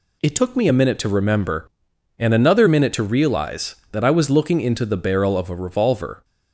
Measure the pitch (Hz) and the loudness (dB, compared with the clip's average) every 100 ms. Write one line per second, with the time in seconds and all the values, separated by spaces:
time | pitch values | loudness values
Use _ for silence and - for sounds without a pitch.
0 | _ _ 151 - 247 254 202 127 131 120 | _ _ -4 0 -2 0 2 2 2 0
1 | 110 98 101 107 87 80 - _ _ _ | -2 0 0 0 -2 -6 -10 _ _ _
2 | _ - 113 113 135 202 214 139 131 - | _ -4 0 4 4 4 4 4 2 -2
3 | 104 123 151 95 76 - - - _ 107 | -2 0 0 -2 -6 -8 -12 -14 _ -2
4 | 123 165 135 147 147 170 120 117 113 98 | 0 0 2 0 2 -2 0 -2 -2 -2
5 | 95 95 98 95 90 87 90 104 117 127 | -2 0 0 -2 -4 -8 -6 -2 0 -2
6 | 60 - _ _ _ | -6 -12 _ _ _